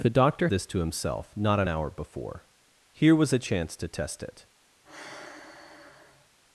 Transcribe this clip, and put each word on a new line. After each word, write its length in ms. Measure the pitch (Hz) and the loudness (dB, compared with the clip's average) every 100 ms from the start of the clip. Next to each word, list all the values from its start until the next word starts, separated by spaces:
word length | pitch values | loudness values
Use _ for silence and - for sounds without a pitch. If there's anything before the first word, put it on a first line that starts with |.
The 80 | 123 | 4
doctor 400 | 123 131 - 175 | 4 4 2 0
this 160 | 95 - | 0 -2
to 120 | 95 | -2
himself 580 | 82 - 76 55 - 104 | -2 -2 -4 -6 -8 -2
not 240 | 104 101 | 2 2
an 80 | 92 | 2
hour 240 | 80 78 | 0 -4
before. 560 | - 90 - 55 - _ _ _ _ _ | -6 -12 -10 -10 -12 _ _ _ _ _
Here 240 | - 156 160 | 2 6 6
was 180 | 147 | 4
a 60 | 127 | 2
chance 360 | - 92 82 - | 0 -2 -2 -6
to 100 | 87 | -8
test 340 | - 71 - | -6 -6 -8
it. 260 | - - - _ _ _ - - - - - - - - - - - - - _ _ _ _ | -12 -14 -20 _ _ _ -20 -18 -16 -16 -16 -18 -20 -20 -20 -20 -20 -20 -20 _ _ _ _